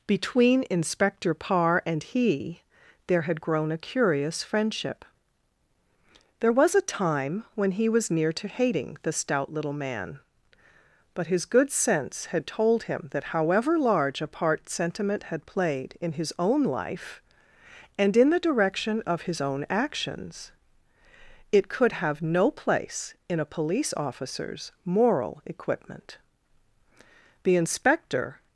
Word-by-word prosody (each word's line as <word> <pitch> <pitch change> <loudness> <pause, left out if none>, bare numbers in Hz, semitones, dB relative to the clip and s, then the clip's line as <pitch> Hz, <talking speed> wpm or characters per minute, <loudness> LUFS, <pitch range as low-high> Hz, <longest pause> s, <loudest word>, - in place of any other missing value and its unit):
Between 245 +5 +4
Inspector 185 +1 0
Parr 175 +1 +2
and 160 -2 -2
he 175 - -1 0.4
there 175 -3 +3
had 165 -1 -3
grown 155 -2 -1
a 160 - -3
curious 165 - 0
friendship. 215 0 -2 1.4
There 230 0 +4
was 295 - +5
a 395 - +7
time 175 - -2
when 195 -2 +1
he 225 +4 +1
was 225 -3 +2
near 160 -1 +2
to 205 - -6
hating 240 -7 -1
the 160 - -2
stout 145 -2 -1
little 150 -2 -4
man, 120 - -7 0.9
but 175 -2 -5
his 180 -1 0
good 255 +8 +4
sense - - +1
had - - -3
told 225 0 +2
him 160 - -6
that 145 -1 -4
however 190 - +2
large 190 - +2
a 155 - -3
part 155 +1 -2
sentiment 200 +4 -2
had 160 -3 -8
played 155 -9 -3
in 170 -1 -3
his 165 -1 -4
own 240 +12 +3
life, - - -5 0.8
and 200 +1 +3
in 250 +4 +9
the 350 +3 +4
direction 220 - +1
of 170 -2 -2
his 175 -5 -4
own 140 +1 -3
actions, 245 +10 -4 1.0
it 405 -2 +5
could 240 -3 +3
have 150 -2 -2
no 175 +7 +3
place - - -3 0.2
in 175 -3 -1
a 150 - -1
police 180 - -2
officer's - - -7
moral 220 +6 +2
equipment. - - -8 1.3
The 185 -1 +5
inspector 250 - +1
180 Hz, 135 wpm, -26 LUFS, 160-225 Hz, 1.4 s, in